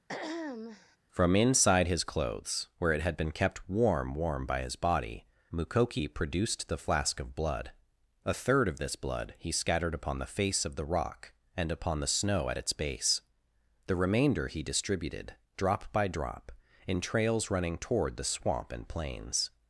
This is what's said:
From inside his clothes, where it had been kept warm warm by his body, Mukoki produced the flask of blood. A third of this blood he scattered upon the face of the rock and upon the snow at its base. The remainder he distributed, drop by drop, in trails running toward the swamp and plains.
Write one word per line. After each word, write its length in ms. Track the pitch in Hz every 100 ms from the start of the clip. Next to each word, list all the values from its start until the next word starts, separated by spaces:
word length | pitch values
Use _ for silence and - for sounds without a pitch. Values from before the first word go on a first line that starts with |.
| _ - 320 330 311 233 226 214 - _ _
From 240 | - 87
inside 540 | 95 120 131 104 92 87
his 160 | 82
clothes, 640 | - - 64 50 - - - _
where 140 | 87
it 80 | 76
had 160 | 87 78
been 160 | 78
kept 360 | - 95 - -
warm 460 | 98 117 76 65
warm 320 | 71 82 69 65
by 140 | 65
his 160 | 64 -
body, 500 | 87 82 57 55 _ _ _
Mukoki 540 | 85 82 113 120 - 73
produced 640 | - 76 82 110 - -
the 80 | -
flask 420 | - 78 73 -
of 160 | 64
blood. 380 | 71 78 62 - - _ _ _ _
A 80 | -
third 360 | 92 - 135 104
of 80 | 69
this 180 | 69
blood 400 | - 69 60 55 -
he 140 | 82
scattered 420 | - - 85 85
upon 280 | 80 - 67
the 120 | 67
face 320 | - 98 -
of 120 | 80 71
the 80 |
rock 480 | 76 85 - - - _ _ -
and 160 | 82
upon 260 | 80 87 76
the 80 | 69
snow 420 | - 104 98 64
at 80 | 60
its 160 | -
base. 500 | - 73 62 - - _ _ _ _ _ _ -
The 100 | 90
remainder 500 | 92 110 143 90 67
he 160 | 80
distributed, 720 | 65 - - 95 82 50 - - _ -
drop 340 | 92 101 -
by 160 | 107 101
drop, 460 | 82 62 - - - _ - -
in 140 | 90
trails 500 | - 117 110 113 -
running 260 | 92 85 85
toward 380 | - 117 71
the 80 | 60
swamp 480 | 67 - 107 64 -
and 160 | 60 58
plains. 640 | - 73 57 53 - - _